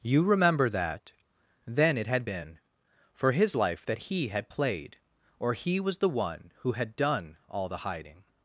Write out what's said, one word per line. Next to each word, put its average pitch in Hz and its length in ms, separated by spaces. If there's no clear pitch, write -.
You 135 220
remember 175 460
that 90 420
then 143 300
it 110 100
had 127 180
been 82 360
for 131 200
his 185 240
life 92 300
that 110 120
he 175 300
had 101 240
played, 98 480
or 120 140
he 180 260
was 190 200
the 196 100
one 95 480
who 123 160
had 110 240
done 117 400
all 95 220
the 90 80
hiding. 82 480